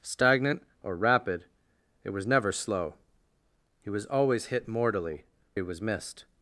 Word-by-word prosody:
Stagnant 135 +3 +4 0.2
or 90 - -6
rapid, 110 -5 +3 0.6
it - - -7
was 100 0 -5
never 125 -5 +4
slow. 95 - -3 0.9
He 105 - -8
was 105 +1 -4
always 135 -4 +2
hit 125 -1 -2
mortally, 110 -9 -1 0.3
he 100 - -2
was 90 -1 -8
missed. 105 -2 -5
110 Hz, 140 wpm, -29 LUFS, 95-125 Hz, 0.9 s, Stagnant